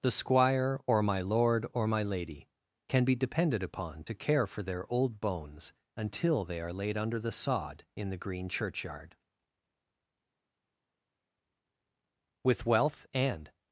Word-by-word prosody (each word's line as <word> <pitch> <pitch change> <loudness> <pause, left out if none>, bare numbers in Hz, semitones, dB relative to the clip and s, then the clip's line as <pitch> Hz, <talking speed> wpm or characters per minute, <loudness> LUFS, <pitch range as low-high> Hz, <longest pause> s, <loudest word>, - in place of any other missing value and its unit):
The 130 - +3
squire 130 +1 +4
or 105 -1 +5
my 100 -2 +1
lord 115 +4 +3
or 120 -3 +1
my 110 0 +2
lady 90 -7 -5 0.4
can 130 -1 +4
be 130 - +5
depended 130 - +1
upon 85 -4 -7
to 115 - -7
care 145 +1 +2
for 105 - -7
their 90 -1 -5
old 120 -3 0
bones 80 -7 -5 0.2
until 110 - +1
they 85 -1 -6
are 85 +1 -5
laid 100 +3 -3
under 110 +2 -1
the 115 +1 -3
sod - - -1
in 105 -2 -4
the 95 - -5
green 90 0 -6
churchyard. 90 - -5 3.3
With 125 -1 +2
wealth 130 +7 +3
and 130 - -1
110 Hz, 140 wpm, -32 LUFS, 95-125 Hz, 3.3 s, or